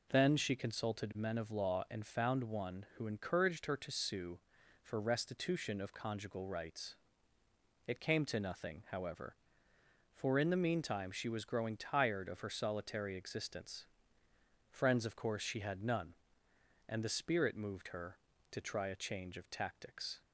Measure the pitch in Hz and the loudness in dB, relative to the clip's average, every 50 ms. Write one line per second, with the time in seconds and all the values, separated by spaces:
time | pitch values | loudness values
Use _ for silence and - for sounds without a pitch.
0 | _ _ - 135 135 139 151 143 - - 131 - - 117 - - - 113 110 - | _ _ 6 8 8 8 8 6 4 2 0 0 0 -2 0 0 0 0 0 0
1 | - 104 104 104 107 110 113 117 110 107 110 107 98 92 90 92 - - - 113 | -4 -4 -2 -2 0 0 0 0 -2 -2 0 2 2 4 2 2 0 -2 -6 -6
2 | 107 - - 120 117 123 131 135 123 110 110 107 95 92 92 92 101 - - - | -6 -4 0 2 4 4 4 2 0 0 -2 -2 -2 -2 -6 -8 -10 -12 -8 -6
3 | 113 107 107 104 - - - 175 185 185 170 - - - 143 - - - - - | -4 -4 -2 -4 -2 2 4 4 4 4 2 0 -2 -2 -2 -2 -4 -6 -4 -4
4 | - - - 95 90 87 87 - _ _ _ - - - - - _ - - 107 | -2 -2 -2 -4 -4 -6 -8 -10 _ _ _ -20 -20 -20 -20 -20 _ -4 -4 0
5 | 104 113 120 120 - - 123 - - - 180 170 - - 104 98 98 98 - - | 2 2 0 0 0 -6 -8 -6 -2 -2 0 0 0 -2 -2 -2 -4 -6 -8 -6
6 | - 110 107 101 101 98 - 95 95 95 95 85 82 82 _ - - - - _ | -4 -4 -4 -4 -4 -6 -6 -6 -4 -4 -4 -4 -4 -6 _ -10 -10 -10 -12 _
7 | _ _ _ _ _ _ _ _ _ _ _ _ _ _ _ _ _ - 120 - | _ _ _ _ _ _ _ _ _ _ _ _ _ _ _ _ _ -6 -6 -2
8 | - - 160 160 147 - - 110 101 92 87 - - 87 78 87 - - - 92 | 2 2 4 4 4 2 0 0 0 -2 -4 -6 -8 -8 -8 -10 -10 -6 -6 -4
9 | 92 87 80 - 64 - - _ _ _ _ _ _ _ - - _ - _ _ | -4 -4 -6 -6 -10 -12 -12 _ _ _ _ _ _ _ -20 -20 _ -20 _ _
10 | _ _ _ - - 135 131 139 151 170 180 185 180 165 170 165 - - 110 101 | _ _ _ -2 2 4 4 6 6 4 4 4 4 4 2 2 0 0 -2 -2
11 | 95 92 95 - - 120 113 110 104 - - 117 113 113 110 - - - - 143 | -2 -4 -6 -4 -2 -2 -2 -2 -2 0 0 0 0 0 -2 -4 -4 0 4 4
12 | 135 113 104 98 92 87 87 - - 104 - - 120 107 107 104 - - - 107 | 4 4 2 0 -4 -6 -6 -6 -6 -6 -2 0 0 0 0 -2 -4 -4 -4 -2
13 | 104 98 95 92 - - - 110 - - - 90 - - - - - - - _ | -2 -2 -4 -6 -8 -6 -6 -6 -6 -4 -8 -10 -10 -10 -12 -12 -14 -18 -20 _
14 | _ _ _ _ _ _ _ _ _ _ _ _ _ _ - - 143 131 127 123 | _ _ _ _ _ _ _ _ _ _ _ _ _ _ -2 4 6 6 6 6
15 | 110 113 - - - 113 107 101 - - - 113 101 104 95 95 101 117 120 104 | 4 0 -4 -2 -2 -2 0 0 -2 -2 -2 -2 -2 -2 -4 -2 0 0 0 0
16 | 85 82 - _ _ _ _ _ _ _ _ _ _ _ _ _ _ - 113 113 | -2 -6 -12 _ _ _ _ _ _ _ _ _ _ _ _ _ _ -4 -2 0
17 | 107 110 - - - - 165 175 147 110 - 101 104 104 98 90 - - - 87 | 0 0 -2 -2 0 2 2 4 4 2 2 -2 -4 -4 -4 -6 -8 -8 -8 -8
18 | 87 90 98 _ _ _ _ _ _ _ - 117 - - - 107 98 98 95 - | -8 -8 -12 _ _ _ _ _ _ _ -8 -8 -6 -2 -2 0 0 0 -4 -4
19 | - - 110 95 90 90 85 98 - _ - - 104 90 - _ - - _ - | -4 -4 -4 -4 -4 -8 -8 -10 -10 _ -4 -4 -4 -4 -4 _ -16 -14 _ -8
20 | - - - - _ _ | -8 -8 -8 -10 _ _